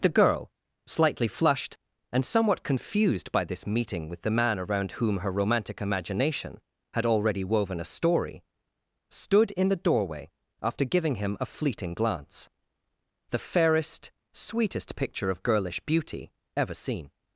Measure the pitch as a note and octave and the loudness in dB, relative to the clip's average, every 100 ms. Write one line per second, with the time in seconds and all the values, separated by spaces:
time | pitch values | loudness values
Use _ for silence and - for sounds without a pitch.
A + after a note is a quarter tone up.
0 | C#3+ G#3+ D#3 E2 - _ _ _ - - | 4 4 4 2 -6 _ _ _ -6 0
1 | D#3 - A#2 - D#3+ C#3 - - _ _ | 0 2 -2 2 2 2 -4 -12 _ _
2 | _ B2+ C3 A3+ A3 F3+ - C3+ - G#3 | _ 0 2 2 2 0 0 -2 0 2
3 | G#3+ G2 - G#2 E2+ F2+ - A2+ A#2 F2+ | 2 2 0 -2 0 -4 0 -2 -2 -4
4 | D#2 E2+ G#2+ A2+ A#2 G2+ F#2 G2+ G2 - | -6 -4 -2 0 0 -2 -2 -2 -2 -2
5 | A2+ G2 G2 F#2+ G2+ A#2 G#2+ G2+ G2+ G2 | 0 0 0 0 0 0 -2 -6 -2 -2
6 | F#2 G2 D3 D3 - - _ _ _ A#2 | -2 -2 -2 -2 -8 -14 _ _ _ -2
7 | A2+ A2 G#2+ G2 F#2+ G#2+ F#2+ F2 E2+ - | 2 2 2 0 0 0 0 -2 -2 0
8 | E3+ E3 D#2+ - _ _ _ _ _ _ | 2 2 -2 -8 _ _ _ _ _ _
9 | _ - - G3+ A3 - F#3+ F#3+ F3+ B2 | _ -4 2 4 4 0 0 2 2 2
10 | F#2 D2+ D2+ _ _ _ A2+ - C3 F3+ | 2 -6 -12 _ _ _ -4 -2 0 2
11 | D#3+ G#2+ G2+ G2+ B2+ - D3+ - F2 E2+ | 0 0 -2 -2 -6 -2 -2 -2 -6 0
12 | A2+ E2 C#2+ - - _ _ _ _ _ | 0 -2 -4 -8 -8 _ _ _ _ _
13 | _ _ _ - - F3 E3 D#3+ D#3 - | _ _ _ -8 -2 2 4 4 0 -4
14 | - _ _ - - A3+ A3+ A2 - - | -10 _ _ -2 0 2 0 -2 -6 -6
15 | C3 - G2 F#2 - G#2+ F#2 - - D#3+ | -6 -2 -2 -2 2 2 0 -6 0 0
16 | - D2 - _ _ - G#2+ F2 - G#2 | 0 -10 -12 _ _ -4 -2 -2 -2 -4
17 | C#2+ _ _ | -8 _ _